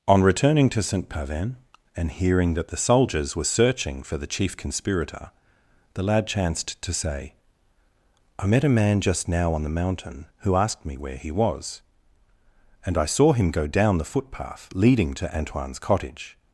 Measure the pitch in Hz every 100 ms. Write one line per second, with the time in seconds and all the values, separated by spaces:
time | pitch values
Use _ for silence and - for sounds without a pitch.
0 | - 98 95 92 139 151 135 117 - 95
1 | - - 69 76 104 131 _ - _ -
2 | 80 - 92 90 87 82 - 90 - 123
3 | 123 78 71 - 76 - 123 127 - 67
4 | 64 78 73 - 95 - 76 - - 92
5 | 73 - - _ _ _ _ _ _ -
6 | 98 107 110 104 87 82 - - - 85
7 | 80 71 64 _ _ _ _ _ _ _
8 | _ _ _ - 98 120 151 117 104 101
9 | 98 87 - 85 85 78 76 82 90 92
10 | 85 69 78 _ 101 92 110 - 78 67
11 | 69 65 73 80 110 69 - - _ _
12 | _ _ _ _ _ _ _ _ - 82
13 | 78 - 151 123 90 80 76 95 107 90
14 | 73 139 - - 65 - - 92 113 127
15 | 78 71 80 85 73 73 67 65 - 92
16 | 71 - - _ _